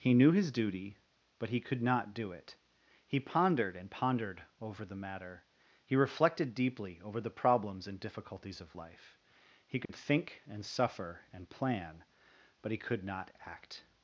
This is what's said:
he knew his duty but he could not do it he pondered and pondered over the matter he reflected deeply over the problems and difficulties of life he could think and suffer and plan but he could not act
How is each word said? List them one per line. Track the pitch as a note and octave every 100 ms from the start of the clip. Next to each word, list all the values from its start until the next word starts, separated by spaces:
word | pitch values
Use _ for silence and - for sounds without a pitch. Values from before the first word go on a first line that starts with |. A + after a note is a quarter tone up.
he | C3
knew | B2 C#3+
his | F#3 F3
duty | A#2+ A2 F#2 G2 G2+ _ _ _ _
but | G#2+
he | A#2+
could | - C3
not | A#2+ B2 G#2
do | G#2 G#2
it | F2 - - _ _ _ _
he | _ C#3
pondered | - D#3+ F#3 D3+ G2+
and | F2+ F#2+
pondered | - B2+ B2 G#2 F2+ - _
over | A2 G2+
the | F#2+
matter | G2 F#2+ F#2+ F2+ F#2 _ _ _ _
he | _
reflected | C3 C3+ - E3 - C#3+
deeply | G#2+ B2+ A#2+ G2 E2+
over | G#2 G#2+
the | A2
problems | - C3 A#2+ G#2 F#2+
and | G2+ F#2+
difficulties | G#2+ - - G2 G2 F2+
of | F2
life | F2 E2 D#2+ - _ _ _ _ _ _
he | B2+
could | -
think | - - D3 F3 - -
and | G#2
suffer | G2 - B2 - F2 E2+ -
and | F#2 F2
plan | - C3 A2 E2 D#2+ - _ _ - _ _
but | G#2+
he | G#2+
could | - A#2
not | F#2+ F#2+ F#2 -
act | - E2+ - - _ _